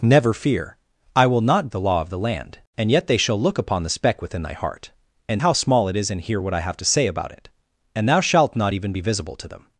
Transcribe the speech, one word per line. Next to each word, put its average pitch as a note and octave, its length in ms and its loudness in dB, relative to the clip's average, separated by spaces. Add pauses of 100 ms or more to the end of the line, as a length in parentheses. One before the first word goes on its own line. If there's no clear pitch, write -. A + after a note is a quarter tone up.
Never A#2+ 320 6
fear. G#2+ 440 -4 (380)
I C3 120 6
will B2 140 2
not C#3+ 280 2
the F#2+ 100 -4
law F#2 220 2
of E2+ 80 -8
the F#2 80 -6
land, G2 400 -6 (180)
and A2 140 0
yet D#3 180 2
they - 100 4
shall G#2 220 0
look F3 180 0
upon F#2 260 -2
the E2 60 -4
speck - 300 0
within E2+ 220 -6
thy D#2 120 -8
heart, - 360 -8 (380)
and G#2+ 140 -2
how D#3 160 2
small A#2+ 360 2
it F#2 80 -2
is G2+ 120 -2
and F#2 120 -6
hear G#2 200 -4
what F#2 140 -4
I E2 60 -2
have F2 160 -6
to - 80 -14
say C#3 220 2
about F2 240 -4
it, - 180 -20 (460)
and A2 140 0
thou E3+ 120 4
shalt D#3+ 360 2
not G2+ 180 0
even G2 200 -4
be F#2 80 -4
visible G2 360 -4
to - 100 -16
them." F2+ 200 -18 (120)